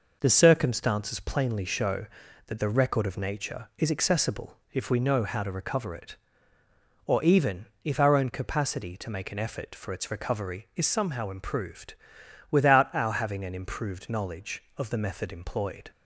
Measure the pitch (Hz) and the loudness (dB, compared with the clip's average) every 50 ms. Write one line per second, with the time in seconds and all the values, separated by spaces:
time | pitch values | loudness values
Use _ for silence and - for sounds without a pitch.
0 | _ _ _ _ - 131 - - - 165 165 165 - 123 117 - - 120 104 104 | _ _ _ _ 2 4 6 10 10 10 10 8 4 0 0 0 0 0 0 0
1 | 104 - - - - - - 147 135 123 113 104 95 - - - 117 98 95 92 | -2 -6 -10 -8 -8 -2 0 0 0 2 0 -2 -2 -4 -2 0 0 0 0 -2
2 | 101 - - - - - - - _ - 113 110 110 104 104 131 127 - - 123 | -6 -10 -16 -20 -20 -20 -20 -20 _ -10 -4 -2 -2 2 4 2 2 2 2 0
3 | 101 98 - 104 98 98 101 104 - - - - 117 - _ - 160 147 147 - | 0 0 -2 -4 -4 -4 -4 -6 -8 -10 -10 -12 -12 -14 _ -2 -2 0 0 -2
4 | - - 180 151 - - 104 - - - - _ _ _ _ 135 - - 127 120 | 2 2 2 2 2 -2 -2 -4 -10 -12 -18 _ _ _ _ -6 0 2 2 2
5 | 127 139 139 127 - - - 113 101 101 92 95 - - - 135 117 98 82 - | 4 2 2 2 0 0 -2 -4 -4 -4 -6 -6 -6 -4 -4 -4 -4 -4 -10 -10
6 | - - - _ _ _ _ _ _ _ _ _ _ _ _ _ _ _ _ _ | -12 -16 -20 _ _ _ _ _ _ _ _ _ _ _ _ _ _ _ _ _
7 | _ - 131 117 - 165 190 190 147 110 92 87 107 - _ _ _ 156 135 - | _ 0 0 4 6 6 6 6 4 2 -4 -4 -12 -16 _ _ _ -4 2 4
8 | 143 143 147 139 135 123 - - 127 - - 151 143 - - 123 107 87 87 - | 4 6 6 4 2 0 -4 -6 -6 -2 -2 -2 -2 -2 -4 -6 -6 -8 -10 -10
9 | - 123 107 95 95 - 104 101 110 110 - - 80 _ - - - - 92 - | -8 -8 -6 -6 -8 -8 -6 -6 -6 -6 -6 -10 -12 _ -14 -14 -8 -8 -6 -6
10 | - - 110 98 - - 120 107 101 92 90 95 - _ _ - 160 - - 226 | -6 -8 -6 -8 -4 -4 -4 -4 -2 -6 -8 -10 -12 _ _ -2 -2 0 0 0
11 | 208 180 135 123 110 98 95 95 - - - 127 95 - - - - - - _ | -2 -2 -2 -4 -6 -6 -6 -8 -8 -4 -4 -4 -4 -6 -10 -16 -18 -18 -18 _
12 | - - - - - - - - - _ - 143 131 143 135 131 135 - - 156 | -20 -20 -20 -20 -20 -20 -20 -20 -8 _ 2 4 6 8 8 8 6 4 0 -2
13 | 120 113 110 - 120 104 101 98 98 92 90 92 92 - - - 123 101 92 87 | -2 0 0 -2 -2 -4 -4 -6 -6 -6 -6 -8 -8 -8 -8 -6 -4 -6 -6 -8
14 | - - 113 110 101 92 82 85 98 - - - _ _ _ - 135 - - 110 | -6 -4 -4 -4 -2 -4 -6 -10 -10 -12 -12 -12 _ _ _ -8 -6 -4 -2 -2
15 | 107 95 - - 104 87 92 85 87 - - 113 101 95 - - - - _ _ | -2 -2 -4 -4 -8 -8 -8 -8 -8 -4 -4 -2 -2 -2 -6 -10 -16 -20 _ _
16 | _ | _